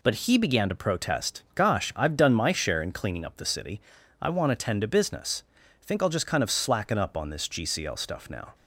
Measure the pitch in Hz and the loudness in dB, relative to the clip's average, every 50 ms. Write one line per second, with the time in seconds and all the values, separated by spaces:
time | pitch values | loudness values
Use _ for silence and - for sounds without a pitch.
0 | _ - 104 - - - 247 240 220 160 127 113 101 95 92 - - 110 95 87 | _ 2 2 2 2 4 4 4 4 4 4 2 2 2 -2 -2 -2 -2 -2 -2
1 | - - 78 62 - - - - _ _ _ - 185 214 143 92 - - - - | 0 -2 -2 -2 -2 -6 -8 -10 _ _ _ 2 2 4 4 2 0 -4 -2 0
2 | 127 160 156 139 156 139 120 110 113 156 190 - - 104 85 80 78 90 - - | 0 2 4 6 6 6 6 6 4 2 0 0 0 0 0 0 -2 -4 -6 -4
3 | - 101 87 85 82 - - - 78 - - - - - 95 104 _ - - - | -4 -4 -4 -4 -6 -8 -10 -6 -4 -4 -4 -4 -6 -8 -12 -12 _ -20 -20 -20
4 | - _ _ _ - 160 170 180 165 143 123 - - - 107 101 104 107 - 208 | -20 _ _ _ -4 -2 0 0 2 0 0 0 -2 -2 0 0 0 2 2 0
5 | 202 - - - - - - - _ _ _ _ _ _ _ _ _ - 202 - | 0 0 -6 -8 -6 -6 -8 -8 _ _ _ _ _ _ _ _ _ -6 -2 0
6 | 190 180 156 160 - - - 147 117 104 - - - - 123 110 104 - 117 104 | 0 0 0 -2 -2 0 2 2 2 2 0 -2 0 0 0 0 0 -2 0 0
7 | 95 - - 80 76 73 76 76 - - - 87 82 76 - 80 78 71 58 - | 0 0 -2 -6 -6 -6 -6 -6 -8 -6 -6 -6 -4 -4 -4 -4 -4 -6 -6 -6
8 | - - - - - - 69 57 - - - _ _ | -6 -8 -8 -10 -10 -12 -12 -12 -12 -16 -20 _ _